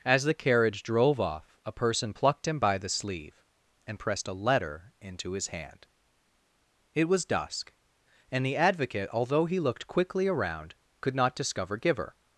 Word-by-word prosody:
As 130 +1 +5
the 155 +2 +3
carriage 115 -9 +3
drove 120 +6 +4
off, - - -4
a - - -6
person 115 -2 0
plucked 140 +8 +1
him 155 -2 -1
by 100 -4 +3
the 95 - -9
sleeve, 90 -6 -4 0.4
and 110 -2 -9
pressed 105 -3 -3
a 95 - -6
letter 105 - -1
into 90 -2 -9
his 100 -1 -3
hand. - - -12 1.1
It 160 +2 +4
was 185 -1 +2
dusk, - - -3 0.6
and 130 0 0
the 135 +2 0
Advocate, 135 - +2
although 135 +8 +2
he 185 +2 -1
looked 125 -7 -2
quickly 190 +1 0
around, 80 - -2 0.3
could 135 - -2
not 125 -1 +3
discover 105 -8 -3
giver. 110 - -1
125 Hz, 165 wpm, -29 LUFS, 100-145 Hz, 1.1 s, As